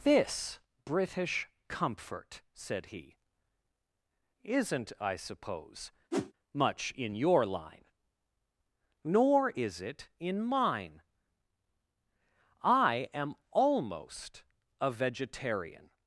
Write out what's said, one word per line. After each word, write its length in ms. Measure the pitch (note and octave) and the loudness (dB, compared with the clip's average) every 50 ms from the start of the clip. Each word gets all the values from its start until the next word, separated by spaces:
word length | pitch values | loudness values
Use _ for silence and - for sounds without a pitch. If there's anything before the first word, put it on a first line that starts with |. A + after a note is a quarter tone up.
| - | 6
This 560 | C#4+ D4 B3 - - - - - - - - _ _ _ _ _ | 6 6 6 6 2 -4 -8 -8 -10 -12 -14 _ _ _ _ _
British 600 | - D3 F#3+ F#3+ F3+ - F#3 F3+ E3 - - - - _ _ _ | -2 0 0 0 -2 -2 -4 -4 -2 -4 -4 -6 -8 _ _ _
comfort/ 720 | _ - - F3+ C#3 G#2+ - - - G2 F2 - _ - - _ _ _ | _ -2 -2 -2 -2 -2 -6 -10 -10 -10 -12 -10 _ -20 -20 _ _ _
said 340 | - - - A#2 F#2+ E2+ | -18 -8 -6 -6 -6 -6
he,' 300 | - A2 F2+ C#2 - _ _ _ _ _ _ _ _ _ _ _ _ _ _ _ _ _ _ _ _ _ _ _ _ _ _ _ | -8 -14 -14 -14 -16 _ _ _ _ _ _ _ _ _ _ _ _ _ _ _ _ _ _ _ _ _ _ _ _ _ _ _
isn't, 500 | - A#3+ C#4 A3+ - D#3+ C3 A2+ - - _ | -2 0 0 0 0 -2 -2 -4 -6 -8 _
I 180 | G#2+ G2 F#2 | -2 -2 -2
suppose, 760 | F2 - - G#2 - - - F#2+ D#2+ D2+ - - - - - _ _ _ _ - G4 - - _ _ _ _ | -4 -6 -10 -12 -10 -6 -6 -6 -6 -8 -12 -16 -16 -16 -16 _ _ _ _ -4 -4 -4 -4 _ _ _ _
much 400 | - C#3+ C#3 A2+ F#2+ - - - - | -2 2 2 2 2 -2 -8 -8 -6
in 220 | - B2 G#2+ G2+ | -6 -6 -4 -2
your 320 | G#2+ C3 F3 F3+ D3 A#2 | 0 4 4 6 6 4
line. 380 | G2 F#2+ F2 D#2 D#2 - - _ _ _ _ _ _ _ _ _ _ _ _ _ _ _ _ _ _ _ _ _ _ _ _ _ | 2 -2 -4 -6 -10 -18 -20 _ _ _ _ _ _ _ _ _ _ _ _ _ _ _ _ _ _ _ _ _ _ _ _ _
Nor 480 | D3+ F3+ A3 B3+ C4+ C#4+ C#4 C4+ B3 | 4 6 6 6 8 6 6 4 2
is 300 | - C3 A#2+ G#2 F2 F2+ | 0 0 -2 -2 -2 -6
it 280 | F#2 A2 C#3+ - - _ _ _ | -8 -10 -10 -12 -18 _ _ _
in 200 | E3 F3+ G3 G3+ | -6 -4 -2 -2
mine. 600 | A3 A#3+ C4+ C4+ B3+ G3+ C3 G#2+ F#2+ D#2+ D2+ D#2 _ _ _ _ _ _ _ _ _ _ _ _ _ _ _ _ _ _ _ _ _ _ _ _ _ _ _ _ _ _ _ _ | -2 0 0 2 2 2 0 -2 -6 -10 -14 -20 _ _ _ _ _ _ _ _ _ _ _ _ _ _ _ _ _ _ _ _ _ _ _ _ _ _ _ _ _ _ _ _
I 480 | - F#3+ A#3+ C4 B3 D3+ A#2 A#2+ C3 - - | 2 4 4 6 6 4 2 0 -2 -6 -4
am 220 | C#3+ C#3+ D3 - _ _ _ | -4 -4 -4 -6 _ _ _
almost 960 | - A3+ B3+ C#4+ C#4+ A#3 C#3+ G#2 E2+ D#2 C2+ - - - - - - - _ _ _ _ _ _ _ _ | 2 4 4 4 2 0 -2 -4 -6 -8 -10 -12 -14 -16 -16 -16 -18 -20 _ _ _ _ _ _ _ _
a 120 | C3+ C#3 | -2 -2
vegetarian. 1000 | A#2+ A2 C3 B2+ B2 B2+ C3+ - - - C3+ B2 A2 G2 E2+ D#2+ D2 - - - _ _ _ | 0 0 -2 -2 -2 -4 -8 -8 -8 -6 -4 -2 -2 -2 -4 -8 -12 -18 -20 -20 _ _ _